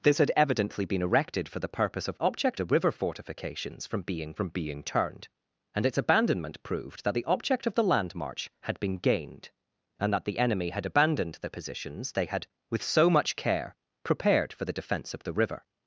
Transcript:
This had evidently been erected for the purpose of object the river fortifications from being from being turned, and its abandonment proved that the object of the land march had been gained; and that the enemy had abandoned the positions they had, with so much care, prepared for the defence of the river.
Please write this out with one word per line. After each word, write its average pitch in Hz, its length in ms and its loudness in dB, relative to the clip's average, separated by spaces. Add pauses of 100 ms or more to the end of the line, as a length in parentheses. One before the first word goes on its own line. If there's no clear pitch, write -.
This 147 140 6
had 143 180 4
evidently 110 500 2
been 92 180 0
erected 95 440 2
for - 120 -6
the 85 100 -2
purpose - 380 0
of 92 160 -4
object 202 420 0
the 92 80 0
river 156 260 2
fortifications - 960 -6
from 104 140 -2
being 80 320 -6
from 95 140 -2
being 76 340 -4
turned, 85 480 -2 (440)
and 107 120 0
its 131 120 2
abandonment 135 640 2
proved - 440 -6
that 101 100 0
the 120 120 -2
object 220 420 0
of 208 80 -2
the 226 80 4
land 117 320 2
march 73 340 -6 (120)
had - 180 -4
been 95 180 0
gained; 76 540 -2 (480)
and 104 120 2
that 98 140 0
the 101 140 -2
enemy 101 320 2
had 95 160 -4
abandoned 131 500 2
the - 140 -8
positions 76 600 -8
they 95 120 0
had, 95 220 -4 (240)
with 117 100 -2
so 170 300 4
much 156 240 2
care, 87 400 -2 (280)
prepared 143 480 2
for - 140 -6
the 82 80 -2
defence - 400 -4
of - 80 -10
the 85 120 -6
river. 98 340 0 (200)